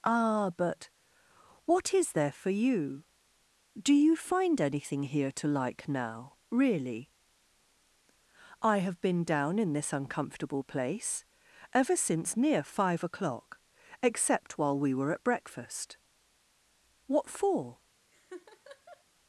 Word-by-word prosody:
"Ah, 225 -3 +3
but! 175 -1 -2 0.8
What 360 +4 +3
is 365 -5 +3
there 150 -3 +2
for 190 - -5
you? 190 - 0 0.8
Do 280 +6 +5
you 300 +3 +7
find 365 -3 +1
anything 145 0 -1
here 140 -1 -1
to 150 - -4
like 135 -4 -2
now, 125 -2 -5
really?" 155 - +1 1.5
"I 215 -2 +5
have 185 -2 -3
been 180 -3 +1
down 160 +3 +1
in 195 -10 +1
this 150 +1 -2
'uncomfortable 140 0 -4
place' 150 - -3 0.5
ever 265 +9 +4
since 170 - +1
near 280 +5 +3
five 180 -4 0
o'clock 175 - -6 0.4
except 245 -2 +2
while 140 -3 +1
we 140 -2 +1
were 135 +5 0
at - - -8
breakfast." 245 -1 -4 1.1
"What 295 +2 +1
for?" 400 -3 -1
175 Hz, 115 wpm, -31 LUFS, -, 1.5 s, you